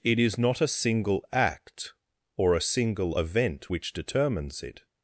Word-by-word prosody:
It 115 0 +3
is 115 -5 +3
not 125 +3 +1
a 155 - +4
single 110 -7 +1
act - - -1 0.4
or 90 -2 +4
a 85 - 0
single 100 -9 +1
event 85 - -1
which - - -4
determines 120 - -2
it. - - -13
115 Hz, 155 wpm, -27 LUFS, 90-120 Hz, 0.4 s, a